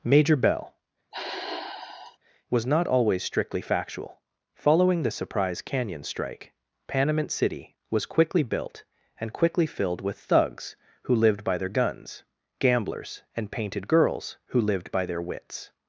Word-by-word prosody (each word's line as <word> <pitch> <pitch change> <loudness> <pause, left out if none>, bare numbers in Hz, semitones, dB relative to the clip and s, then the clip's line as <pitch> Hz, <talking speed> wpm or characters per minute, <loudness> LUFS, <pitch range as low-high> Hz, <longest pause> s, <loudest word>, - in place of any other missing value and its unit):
Major 150 +2 +7
Bell, 130 - +1 1.8
was 120 -1 +1
not 155 +6 +2
always 115 -7 +3
strictly - - -2
factual. - - -4 0.4
Following 170 +2 +4
the - - +1
Surprise 95 -4 -2
Canyon 115 - -3
strike, - - -7 0.3
Panamint 150 +3 +1
City - - -2
was 110 -1 0
quickly 165 +1 +3
built 125 - -5 0.4
and 110 0 -5
quickly 170 0 +3
filled 95 - -2
with 100 0 -4
thugs - - +1 0.2
who 125 - +2
lived 110 -2 +4
by 95 -4 +1
their 95 - -3
guns; - - -2 0.3
gamblers 125 -5 0
and 110 -3 -4
painted 100 -4 -4
girls 165 +4 +2
who 125 - +2
lived 100 -4 -1
by 95 -1 0
their 85 -1 -4
wits. 85 - -8
115 Hz, 135 wpm, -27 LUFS, 100-150 Hz, 1.8 s, Major